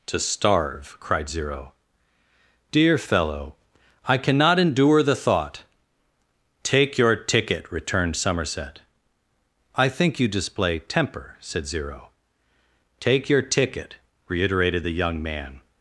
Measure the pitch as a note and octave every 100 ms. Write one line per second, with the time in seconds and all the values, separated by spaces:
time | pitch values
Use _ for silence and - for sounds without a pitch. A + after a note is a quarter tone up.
0 | - F2 - - G#2+ F#2 D2+ C#2 C#2+ -
1 | - F2 D2+ E2 D2 C#2 C2 _ _ _
2 | _ _ _ _ _ _ _ D3+ D#3+ D#3
3 | - G2 D#2 D2 C#2+ - _ _ _ _
4 | - C3 D3 C#3 D#3 F3+ F3 B2+ C#3 D3+
5 | C#3 C3 - F2+ D2 - - _ _ _
6 | _ _ _ _ _ _ - C3+ C#3 C3+
7 | A#2 G#2+ - A#2 G#2+ E2+ - E2 - G2
8 | F2 D#2+ G2 E2+ D#2+ - D2 - _ _
9 | _ _ _ _ _ _ _ - C3 -
10 | F3 - A#2+ G2 - - F2+ E2 - F3+
11 | D3 - - - - F2+ C#2+ E2 C#2+ C#2
12 | - _ _ _ _ _ _ _ _ _
13 | B2 C3 C3 C#3+ B2+ - C3 - D2+ -
14 | _ _ _ F2+ F#2+ F#2+ F2+ F2 F2 E2+
15 | F2 E2 D#2+ D2+ C#2 C2+ _ _